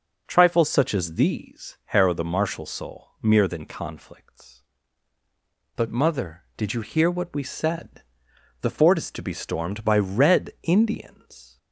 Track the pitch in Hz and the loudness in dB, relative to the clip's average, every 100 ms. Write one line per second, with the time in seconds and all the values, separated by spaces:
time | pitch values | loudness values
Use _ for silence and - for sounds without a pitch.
0 | _ _ _ - 180 175 151 - 127 98 | _ _ _ 4 4 4 2 2 0 -2
1 | 85 85 165 135 - - - - _ 104 | -4 0 0 -2 -12 -20 -20 -20 _ 2
2 | 95 85 85 90 101 - 78 - 73 - | 4 2 -2 -2 -2 -4 -10 -10 -12 -12
3 | _ _ 107 107 95 82 78 - 82 85 | _ _ 2 4 4 -2 -10 -8 -10 -10
4 | - - _ _ - - _ _ _ _ | -20 -20 _ _ -20 -20 _ _ _ _
5 | _ _ _ _ _ _ _ - 113 117 | _ _ _ _ _ _ _ -4 -2 0
6 | 156 147 90 82 _ - 107 120 110 160 | -2 -2 -8 -12 _ -6 -4 -4 -4 0
7 | 165 180 175 147 131 - 156 165 - - | 0 -2 -6 -6 -8 -4 -4 -4 -10 -20
8 | _ _ _ _ _ _ 120 - 160 185 | _ _ _ _ _ _ -6 4 4 4
9 | - - 92 85 - 85 82 107 107 107 | -2 -8 -6 -8 -6 -4 -4 -2 2 2
10 | 95 101 151 180 87 - - 190 226 - | 2 2 4 2 -2 -8 0 2 2 -2
11 | - - _ - - _ _ | -10 -20 _ -20 -20 _ _